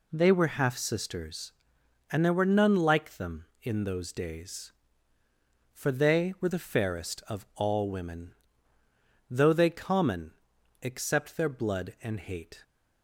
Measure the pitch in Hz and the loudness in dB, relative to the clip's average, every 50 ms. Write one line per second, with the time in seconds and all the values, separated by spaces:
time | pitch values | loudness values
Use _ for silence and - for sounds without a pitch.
0 | _ _ - 156 170 185 196 180 170 143 - - 135 123 123 - - - - 101 | _ _ 2 4 6 6 6 6 4 0 2 2 0 0 0 -2 -6 -4 -4 -4
1 | - - - 90 80 78 78 - - - _ _ _ _ _ _ _ _ _ _ | -6 -8 -8 -8 -10 -10 -12 -12 -14 -14 _ _ _ _ _ _ _ _ _ _
2 | _ _ - 147 165 175 170 180 185 190 196 208 208 208 208 185 165 156 156 156 | _ _ 0 2 2 2 4 2 2 4 4 6 6 6 4 4 4 4 2 2
3 | 151 - - - 95 85 82 80 85 _ _ _ - 131 107 104 104 98 92 90 | 0 -6 -12 -10 -8 -8 -8 -12 -14 _ _ _ -6 -4 -4 -2 -2 -2 -4 -4
4 | 87 87 - - 92 82 80 80 85 95 - - - - _ _ _ _ _ _ | -6 -8 -8 -8 -8 -8 -8 -12 -12 -14 -14 -14 -14 -16 _ _ _ _ _ _
5 | _ _ _ _ _ _ _ _ _ _ _ _ _ _ _ - - 147 131 123 | _ _ _ _ _ _ _ _ _ _ _ _ _ _ _ -4 -4 -2 0 2
6 | 147 151 160 170 170 185 185 _ - 180 180 170 - - - 131 101 92 87 85 | 2 4 4 2 0 -2 -4 _ -4 -2 -2 -4 -8 -2 0 0 2 2 -2 -4
7 | 80 - - - - - 113 95 - _ _ - 104 104 104 107 101 101 95 92 | -8 -10 -12 -12 -10 -10 -10 -10 -10 _ _ -4 -2 0 0 0 -2 -2 -4 -6
8 | 87 85 85 85 85 87 - _ _ _ _ _ _ _ _ _ _ _ _ _ | -8 -8 -10 -12 -14 -16 -20 _ _ _ _ _ _ _ _ _ _ _ _ _
9 | _ _ _ _ _ _ 127 123 143 156 160 160 170 170 165 - - - 190 190 | _ _ _ _ _ _ 0 4 4 4 6 6 4 2 2 -4 -4 0 2 2
10 | 175 123 92 85 80 80 _ _ _ _ _ _ _ _ _ _ - 127 123 - | 4 2 0 -2 -6 -12 _ _ _ _ _ _ _ _ _ _ -10 -10 -8 -6
11 | - - 156 147 - - - - 165 151 131 120 120 107 98 92 87 95 - _ | -4 -2 -2 -2 -2 -4 -6 -4 -4 -4 -2 -2 -2 -2 -2 -2 -4 -8 -12 _
12 | - 117 107 101 - - 95 85 80 _ - - - _ _ _ _ _ _ _ | -8 -8 -8 -8 -8 -8 -10 -10 -10 _ -20 -20 -20 _ _ _ _ _ _ _